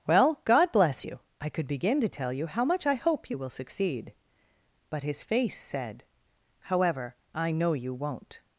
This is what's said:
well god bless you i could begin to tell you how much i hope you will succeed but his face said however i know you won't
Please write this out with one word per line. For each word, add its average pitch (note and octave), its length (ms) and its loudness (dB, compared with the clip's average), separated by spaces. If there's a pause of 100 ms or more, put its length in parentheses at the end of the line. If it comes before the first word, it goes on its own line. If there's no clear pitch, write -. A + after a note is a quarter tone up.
well A3+ 380 4
god C#4 260 4
bless E3 340 4
you - 160 -8 (200)
i D3+ 100 -6
could D3 180 -4
begin E3 320 0
to A#3 80 2
tell B2+ 240 -4
you C3+ 140 -4
how G3+ 180 -2
much E4+ 220 0
i C#4+ 80 2
hope D4+ 360 0
you A#3+ 80 -4
will C3 120 -6
succeed C3 640 -4 (760)
but C#3+ 140 -4
his D3 180 -4
face A#3 360 0
said B2 460 -6 (600)
however E3 520 0 (180)
i E3 180 -2
know E3 220 2
you B2+ 200 -4
won't C#3 460 -8 (180)